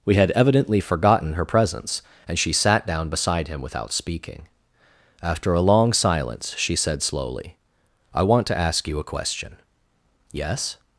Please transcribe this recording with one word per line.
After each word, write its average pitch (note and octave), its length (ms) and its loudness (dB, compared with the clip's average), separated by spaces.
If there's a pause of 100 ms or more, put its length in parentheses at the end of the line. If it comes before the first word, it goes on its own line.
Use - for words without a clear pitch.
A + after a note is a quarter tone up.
We G2+ 120 4
had F#2+ 160 6
evidently B2+ 480 4
forgotten F2+ 540 2
her E2 120 -2
presence, - 580 -2 (260)
and E2+ 100 -4
she - 140 -2
sat - 340 2
down D#2+ 240 -4
beside D#2+ 380 -2
him D2+ 120 -8
without A#1 320 -8
speaking. - 560 -8 (760)
After F2 300 0
a E2+ 80 4
long G#2+ 320 6
silence D2 640 -2
she - 180 -4
said D#2 280 -2
slowly: B1+ 560 -6 (560)
"I E2 80 2
want A2+ 260 4
to - 100 -2
ask E2+ 300 0
you D2+ 100 -4
a - 120 -6
question." - 480 -8 (760)
"Yes?" D2+ 460 -6 (200)